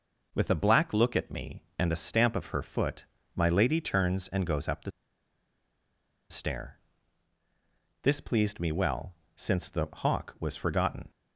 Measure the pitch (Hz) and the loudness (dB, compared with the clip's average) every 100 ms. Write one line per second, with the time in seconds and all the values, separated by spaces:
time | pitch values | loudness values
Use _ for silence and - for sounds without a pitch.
0 | _ _ _ - 101 82 104 120 - 107 | _ _ _ -2 2 2 4 4 4 2
1 | 120 85 - 73 65 - _ - 87 80 | 4 2 -4 -8 -8 -12 _ -2 0 0
2 | - 113 120 107 - 73 - - 76 - | 0 2 2 0 -4 -4 -4 -2 -2 -4
3 | - _ _ - 85 90 120 160 - 98 | -20 _ _ 0 2 4 2 0 0 0
4 | 90 92 - 98 85 76 73 73 - - | 2 0 -2 -2 0 -2 -2 -6 -8 -12
5 | _ _ _ _ _ _ _ _ _ _ | _ _ _ _ _ _ _ _ _ _
6 | _ _ _ - 78 62 55 - _ _ | _ _ _ -6 -4 -6 -8 -16 _ _
7 | _ _ _ _ _ _ _ _ _ _ | _ _ _ _ _ _ _ _ _ _
8 | 143 147 - 113 104 - 85 82 85 62 | -2 -2 0 0 0 0 -2 0 0 -2
9 | 87 - _ - - 92 - 85 80 - | -8 -16 _ -8 0 0 0 -4 -4 -2
10 | 139 113 - - 76 - - 90 90 - | -2 -2 -4 -6 -4 -2 -2 0 -2 -4
11 | - _ _ | -14 _ _